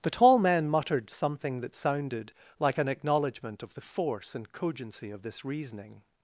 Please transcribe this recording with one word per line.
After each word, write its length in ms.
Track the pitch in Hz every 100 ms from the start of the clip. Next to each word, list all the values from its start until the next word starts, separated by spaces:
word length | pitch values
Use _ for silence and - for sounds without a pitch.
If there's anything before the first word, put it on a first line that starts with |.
The 60 | 165
tall 320 | - 247 254
man 300 | 185 175 151
muttered 400 | 156 - 139 110
something 500 | - 147 147 147 127
that 160 | 120 -
sounded 560 | 151 143 139 117 110 _ - _
like 200 | 147 143
an 100 | 135
acknowledgment 760 | 135 147 147 143 - 117 104
of 120 | 113
the 80 | -
force 520 | - - 160 107 -
and 180 | 120 110
cogency 600 | - 175 131 113 - 107
of 120 | 104
this 200 | 110 -
reasoning. 600 | 135 151 139 107 104 104 _ _